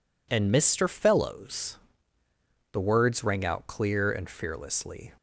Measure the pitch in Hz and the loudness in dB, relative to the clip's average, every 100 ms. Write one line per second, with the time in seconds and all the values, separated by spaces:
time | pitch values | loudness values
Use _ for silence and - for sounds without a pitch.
0 | _ _ _ 113 101 123 160 - 185 - | _ _ _ 0 4 4 2 0 -2 2
1 | 208 202 62 - - - - - _ _ | 4 4 2 -8 -12 -10 -10 -12 _ _
2 | _ _ _ _ _ _ _ 104 95 113 | _ _ _ _ _ _ _ -2 2 4
3 | 120 123 113 98 90 82 - - 104 104 | 4 2 -2 0 -2 -4 -8 -2 0 2
4 | 101 104 87 - 82 78 69 - - - | 0 -2 -8 -8 -8 -8 -6 -8 -8 -14
5 | 117 - | -16 -20